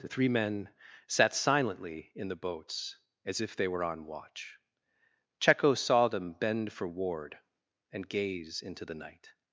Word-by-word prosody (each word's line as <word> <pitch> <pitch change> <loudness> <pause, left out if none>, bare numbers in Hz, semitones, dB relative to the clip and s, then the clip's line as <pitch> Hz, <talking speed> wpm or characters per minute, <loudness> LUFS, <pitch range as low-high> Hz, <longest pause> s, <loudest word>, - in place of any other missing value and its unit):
The - - -10
three 130 0 +1
men 105 -5 0 0.4
sat - - +5
silently 80 -1 +1
in 95 - -7
the 95 - -6
boats 80 -3 -6 0.3
as 95 +4 -2
if 110 -1 -5
they - - +1
were 90 -1 -2
on 80 -2 -4
watch. 80 0 -12 0.8
Cecco - - +7
saw 120 0 +6
them 90 -6 -5
bend 110 +4 -1
for - - -6
ward 85 -4 -6 0.5
and 95 -4 -8
gaze 95 -6 -3
into - - -11
the 80 - -9
night. 75 -1 -16
95 Hz, 155 wpm, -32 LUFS, 80-105 Hz, 0.8 s, Cecco